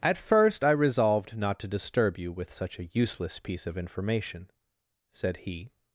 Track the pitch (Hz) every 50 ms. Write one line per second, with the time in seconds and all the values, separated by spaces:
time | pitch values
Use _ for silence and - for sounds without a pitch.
0 | - 160 185 - - - 220 214 214 214 202 - 135 147 151 147 147 143 120 127
1 | 113 107 107 107 98 - 110 110 104 101 98 - - 95 101 101 - - - 123
2 | 113 101 85 90 87 87 87 92 87 - - - 92 92 - - 90 85 _ 117
3 | 120 107 - - 90 82 - - - - 92 85 - 87 85 90 87 90 - -
4 | 95 104 113 110 98 - - 87 90 _ _ _ _ _ _ _ _ _ _ _
5 | _ _ _ - - 92 90 - - 98 87 85 - - _ _ _ _